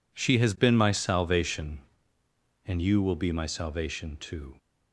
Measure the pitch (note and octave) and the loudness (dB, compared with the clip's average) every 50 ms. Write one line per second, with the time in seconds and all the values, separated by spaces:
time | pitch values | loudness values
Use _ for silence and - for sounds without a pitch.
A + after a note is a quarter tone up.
0 | _ _ _ - - - C3+ A2+ B2 A2+ F#2+ - B2+ B2 A#2+ A#2 A2 G#2 G2 - | _ _ _ -6 0 2 2 4 4 2 2 4 4 4 6 6 4 4 2 0
1 | - - F#2+ F2+ F2+ D#2+ F2+ F2 E2 - - - D#2+ D2+ D2+ C#2+ - _ _ _ | -2 0 0 0 2 2 2 0 0 -2 -6 -8 -8 -10 -10 -12 -16 _ _ _
2 | _ _ _ _ _ _ _ _ _ _ _ _ _ - F#2 E2+ E2+ G2 G#2 G#2 | _ _ _ _ _ _ _ _ _ _ _ _ _ -4 -4 0 2 2 2 4
3 | F#2+ F#2+ F2+ D#2+ G2 F2 D#2+ D#2+ D#2+ D#2 - - F2 D#2+ D2 E2+ D#2+ D2+ - - | 2 2 0 0 -2 -2 -2 -2 -4 -4 -6 -6 -6 -6 -4 -4 -6 -6 -6 -8
4 | - D#2+ D2 D2 - - F#2 D#2+ C#2 C#2 B1+ _ _ _ _ _ _ _ | -10 -12 -12 -12 -12 -12 -12 -12 -12 -14 -18 _ _ _ _ _ _ _